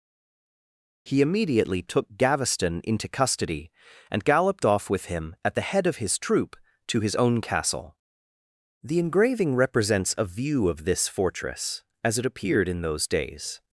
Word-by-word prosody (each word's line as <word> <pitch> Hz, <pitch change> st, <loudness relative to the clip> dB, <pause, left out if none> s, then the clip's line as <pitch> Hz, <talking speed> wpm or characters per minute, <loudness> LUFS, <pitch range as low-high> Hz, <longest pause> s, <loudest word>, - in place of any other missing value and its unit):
He 135 Hz, +1 st, +2 dB
immediately 140 Hz, -, +2 dB
took 105 Hz, -, -3 dB
Gaveston 125 Hz, -, +2 dB
into 110 Hz, -1 st, -2 dB
custody, 85 Hz, -, -1 dB, 0.4 s
and 105 Hz, -, -2 dB
galloped 180 Hz, +6 st, +3 dB
off 105 Hz, -1 st, +3 dB
with 95 Hz, -2 st, -1 dB
him 85 Hz, +1 st, -7 dB
at -, -, 0 dB
the -, -, +1 dB
head 195 Hz, -2 st, 0 dB
of 140 Hz, -9 st, -1 dB
his 95 Hz, -2 st, +1 dB
troop -, -, 0 dB, 0.3 s
to 120 Hz, -, +1 dB
his 105 Hz, -3 st, -1 dB
own 120 Hz, -1 st, +3 dB
castle. -, -, -2 dB, 0.9 s
The 165 Hz, +3 st, -3 dB
engraving 185 Hz, -, +3 dB
represents 110 Hz, -6 st, +2 dB
a 110 Hz, -, 0 dB
view 125 Hz, +3 st, -1 dB
of 80 Hz, -2 st, -3 dB
this -, -, +2 dB
fortress -, -, -3 dB, 0.2 s
as 115 Hz, +1 st, +2 dB
it 125 Hz, -, -2 dB
appeared 95 Hz, -7 st, 0 dB
in 90 Hz, -1 st, -4 dB
those 80 Hz, -2 st, -1 dB
days. -, -, -4 dB
115 Hz, 150 wpm, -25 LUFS, 95-145 Hz, 0.9 s, galloped